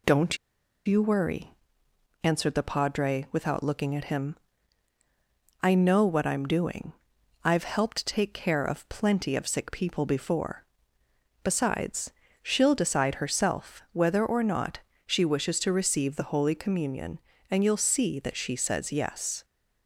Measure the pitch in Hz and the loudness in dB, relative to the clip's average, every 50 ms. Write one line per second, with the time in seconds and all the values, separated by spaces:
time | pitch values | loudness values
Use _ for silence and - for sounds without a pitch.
0 | _ - 147 143 160 170 - - _ _ _ _ _ _ _ _ _ 196 196 208 | _ 6 6 6 4 2 -2 -6 _ _ _ _ _ _ _ _ _ 2 2 4
1 | 214 214 208 202 190 - - - - - - _ _ _ _ _ _ _ _ _ | 4 2 2 2 0 0 -2 -6 -10 -14 -20 _ _ _ _ _ _ _ _ _
2 | _ _ _ _ - 160 160 - - 151 143 147 139 - - 143 143 143 143 - | _ _ _ _ 0 0 0 2 0 0 0 0 -4 -2 -2 0 0 0 0 -2
3 | 139 139 135 135 139 - - 160 - 165 143 - - 147 143 - 147 139 143 147 | -2 0 -2 -4 -6 -4 -6 -4 -2 -2 -4 -2 -2 -4 -2 -2 -4 -4 -4 -4
4 | - - 156 139 135 143 160 _ _ _ _ _ _ _ _ _ _ _ _ _ | -4 -4 -4 -4 -4 -4 -8 _ _ _ _ _ _ _ _ _ _ _ _ _
5 | _ _ _ _ _ _ _ _ _ _ _ _ - 185 185 185 180 180 185 202 | _ _ _ _ _ _ _ _ _ _ _ _ 2 4 4 6 6 6 6 6
6 | 214 190 160 151 147 143 139 139 139 139 160 170 175 - - - - - - _ | 4 4 2 0 0 0 -2 -2 -2 0 0 0 0 -2 -4 -8 -12 -12 -16 _
7 | _ _ _ _ _ _ _ _ - 165 170 170 - - - - 214 226 - - | _ _ _ _ _ _ _ _ 0 2 2 2 0 -2 -2 -2 -2 0 -2 -6
8 | - - - - 208 196 _ - - 190 160 147 135 - 143 - - _ - - | -6 -4 -2 -2 -2 -2 _ -6 -2 0 0 0 0 -2 -4 -6 -10 _ -6 -2
9 | - 208 202 185 - - 135 123 - - - 147 - - - - 185 175 - - | 2 2 2 2 0 -2 -2 -2 -2 -2 -4 -4 -4 -6 -6 -4 -4 -4 -2 -4
10 | 147 151 143 131 - - 175 156 - - - - _ _ _ _ _ _ _ _ | 0 0 0 -2 0 -2 -2 -2 -2 -6 -10 -12 _ _ _ _ _ _ _ _
11 | _ _ _ _ _ _ _ _ _ 185 - - 247 208 - - - - - - | _ _ _ _ _ _ _ _ _ -2 0 2 0 0 0 -2 -4 -6 -6 -8
12 | - - _ _ _ _ _ _ _ - - - 254 285 294 - 175 - - 151 | -10 -10 _ _ _ _ _ _ _ -4 2 4 6 6 6 4 0 0 2 2
13 | 135 135 135 - 143 147 - - 208 180 123 - - - - - - _ _ 170 | 0 0 0 -4 -4 -4 0 0 0 0 0 -2 -8 -16 -20 -20 -20 _ _ 2
14 | 170 170 170 202 220 - 226 240 233 214 175 - - - - - _ _ _ _ | 2 4 4 2 0 0 0 0 0 0 0 -2 -4 -4 -8 -12 _ _ _ _
15 | _ - - - 180 156 147 143 - - 165 - - 196 180 190 185 - - 156 | _ -4 0 2 2 2 2 0 0 -2 -2 -2 0 0 0 0 0 0 0 0
16 | 139 139 147 - 139 - - 147 147 147 160 156 - 208 190 180 156 139 131 - | 0 -2 -2 -4 -6 -2 0 0 2 2 0 -2 -2 -2 -2 -2 -2 -2 -4 -6
17 | - - 170 - _ _ _ _ _ _ 190 190 202 208 214 208 - - - - | -8 -10 -10 -12 _ _ _ _ _ _ 0 2 2 2 2 2 0 0 0 0
18 | 247 175 156 139 - - - - - - 123 - - - 104 76 - - 139 147 | 0 0 -2 -4 -6 -8 -8 -6 -6 -6 -4 -4 -2 -2 -2 -2 -2 -2 -2 -2
19 | 120 - - - - - - - - _ _ _ _ _ _ _ _ | -2 -4 -6 -6 -8 -8 -8 -8 -12 _ _ _ _ _ _ _ _